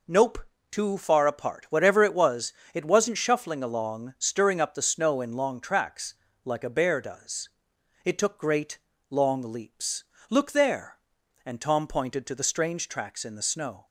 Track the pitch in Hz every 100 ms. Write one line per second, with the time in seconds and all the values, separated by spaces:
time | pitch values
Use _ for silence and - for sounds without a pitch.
0 | - 175 240 - - _ _ - 208 196
1 | - 156 147 143 127 - - 156 185 202
2 | 208 170 156 120 110 _ - 170 151 208
3 | 226 208 - 240 - 147 123 117 110 110
4 | 123 _ - - 196 180 151 - - -
5 | 160 135 120 120 135 127 - 190 101 -
6 | - _ _ _ - 117 123 120 175 143
7 | 104 87 - - - _ _ _ _ _
8 | 180 175 202 _ 156 151 147 - _ _
9 | _ 135 139 135 117 117 107 _ - -
10 | _ _ - 240 285 285 277 127 - -
11 | _ _ _ _ - 120 147 151 151 151
12 | 127 135 - 131 - - 165 170 - 131
13 | 101 - 120 107 - 160 139 98 _